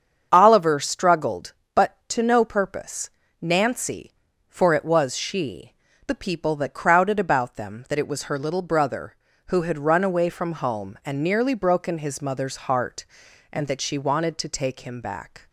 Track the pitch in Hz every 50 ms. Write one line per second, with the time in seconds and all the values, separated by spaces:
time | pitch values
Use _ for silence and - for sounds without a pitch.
0 | _ _ _ _ _ _ - 180 196 220 226 208 160 165 151 139 - - - -
1 | - 180 175 156 147 120 101 87 87 - _ _ _ _ _ - 196 - _ _
2 | _ _ - 240 233 233 247 240 226 226 - 208 190 - - - - - - -
3 | - - _ _ _ _ _ _ - 165 170 185 208 240 247 - - - 117 85
4 | - - _ _ _ _ _ _ _ _ _ - 185 175 156 151 - 156 165 165
5 | 143 127 - - - - - 196 160 120 90 65 - - _ _ _ _ _ _
6 | _ - 269 _ - 196 170 156 - 156 156 143 143 127 _ - - 185 170 175
7 | 185 190 151 - 190 160 151 135 123 - _ - 107 98 104 113 123 _ 147 147
8 | 135 98 147 135 - - 147 139 139 156 170 185 180 165 170 160 147 123 117 92
9 | 76 - _ _ _ _ _ _ _ - 185 180 160 170 170 147 143 156 160 180
10 | 196 196 175 175 170 175 - - 180 170 160 - 147 127 113 104 98 95 107 -
11 | _ 151 139 139 147 175 202 220 247 269 269 202 - 180 180 175 - 190 170 160
12 | 147 151 135 - 143 135 135 127 135 135 - - - - 131 127 117 - _ -
13 | - _ _ - - - - _ _ _ - - 147 139 139 131 - - 151 143
14 | 135 143 139 156 165 165 156 - - 151 - - 143 131 127 - - 127 123 123
15 | 110 104 98 80 - - _ - - _